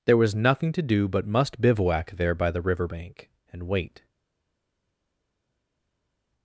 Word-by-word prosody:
There 120 - +7
was 115 -3 +3
nothing 135 +9 +2
to 180 - -2
do 105 - +1
but 95 +1 -3
must 130 +6 0
bivouac 90 -9 +2
there 90 -3 -1
by 85 +1 -1
the 85 +1 -4
river 90 -1 -2
bank, 85 0 -13 0.2
and 90 0 -13
wait. 95 -2 -5
100 Hz, 140 wpm, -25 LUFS, 85-115 Hz, 0.2 s, There